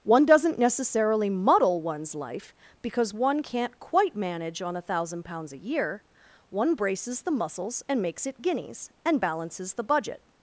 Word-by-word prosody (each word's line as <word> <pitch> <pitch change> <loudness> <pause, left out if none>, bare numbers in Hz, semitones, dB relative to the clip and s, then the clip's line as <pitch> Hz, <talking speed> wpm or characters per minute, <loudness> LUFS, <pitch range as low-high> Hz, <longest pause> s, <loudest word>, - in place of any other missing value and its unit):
One 245 +7 +7
doesn't 315 +1 +7
necessarily 225 -4 +2
muddle 185 -2 +4
one's 155 -1 -6
life 140 - -9 0.3
because 235 -2 -1
one 275 +7 +1
can't 245 -2 -4
quite 375 +1 +2
manage 170 -5 -5
on 175 -1 -5
a 175 - -5
thousand 170 0 -4
pounds 165 -4 -10
a 135 - -14
year; 285 - -3 0.5
one 335 - +1
braces 205 - -3
the - - -4
muscles 220 - -3
and 270 -5 +1
makes 170 +4 -4
it 270 - -8
guineas, 360 0 -4
and 325 -3 +3
balances 165 +2 -4
the 235 - -5
budget. 295 +6 -1
215 Hz, 165 wpm, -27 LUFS, 170-270 Hz, 0.5 s, One